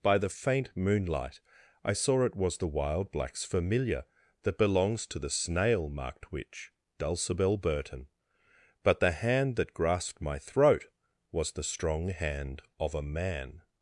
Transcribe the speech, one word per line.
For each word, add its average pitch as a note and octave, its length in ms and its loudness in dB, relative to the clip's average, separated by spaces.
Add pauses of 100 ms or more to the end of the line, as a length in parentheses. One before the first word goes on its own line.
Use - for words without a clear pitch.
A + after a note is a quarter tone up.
By G2+ 140 6
the G2 120 2
faint C3 460 -2
moonlight F#2 640 0 (440)
I G#2 100 0
saw C3 320 2
it - 100 -2
was F#2 220 0
the F#2 100 -2
wild D2+ 440 -2
blacks C2+ 320 -6
'familiar' G2 600 -2 (380)
that G2 140 -2
belongs G2+ 500 2
to - 120 -10
the C#2+ 100 -6
snail F2 600 0
marked C#2 420 -10
witch, - 400 -10 (260)
Dulcibel F#2 600 0
Burton. C#2+ 500 -4 (760)
But F#2+ 180 4
the F2+ 120 4
hand B2+ 460 0
that - 160 -2
grasped F2 480 0
my D2 180 -4
throat - 480 4 (440)
was E2 200 -2
the D2+ 120 -8
strong E2 460 -2
hand C#2+ 520 -4 (180)
of D2+ 140 -2
a D2 80 -4
man. D2 600 -6 (200)